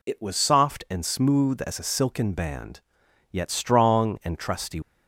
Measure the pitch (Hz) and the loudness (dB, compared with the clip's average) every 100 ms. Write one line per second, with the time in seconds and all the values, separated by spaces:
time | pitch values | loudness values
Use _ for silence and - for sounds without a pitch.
0 | - - 107 - - 143 143 - - 92 | -8 -8 -6 -4 2 4 4 -2 -8 -6
1 | 82 - 131 139 139 127 - - - - | -4 0 2 4 2 -2 -6 -8 -6 -2
2 | 131 - 107 87 82 67 53 - _ _ | -2 0 -2 -2 -4 -6 -12 -16 _ _
3 | _ _ _ 92 85 - - 123 113 113 | _ _ _ -6 -4 -6 4 6 6 6
4 | 110 - - 82 - 90 - 82 - _ | 2 -2 -6 -6 -4 -6 -6 -10 -10 _